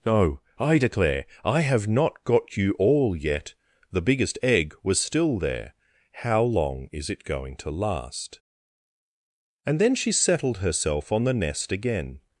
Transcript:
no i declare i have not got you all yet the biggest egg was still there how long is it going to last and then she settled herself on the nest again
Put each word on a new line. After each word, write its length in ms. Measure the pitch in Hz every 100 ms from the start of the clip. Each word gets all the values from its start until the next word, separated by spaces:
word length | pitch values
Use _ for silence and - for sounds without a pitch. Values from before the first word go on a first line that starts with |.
no 340 | 117 110 87 71 _ -
i 200 | 131 160
declare 480 | 123 - 82 67 - -
i 180 | - 143
have 260 | 143 123 104
not 360 | 113 160 -
got 340 | - 117 - -
you 160 | 98 -
all 360 | 98 147 123
yet 380 | 85 76 73 - _ _ _ _
the 100 | 92
biggest 380 | 85 135 110 -
egg 320 | 127 107 78 -
was 160 | - 95
still 380 | - 151 165 110
there 380 | 78 62 55 _ _ _ _
how 280 | - 120 110
long 440 | 120 107 71 65 67
is 180 | 78 73
it 140 | -
going 340 | - 69 67 65
to 120 | 78
last 720 | 78 104 82 62 - - - _ _ _ _ _ _ _ _ _ _ _ _
and 140 | - 156
then 140 | 220
she 180 | 262 240
settled 460 | - - 170 135 104
herself 540 | 95 - - 73 -
on 140 | 107
the 80 | 123
nest 380 | 123 78 73 -
again 500 | 98 120 107 65 65 _ _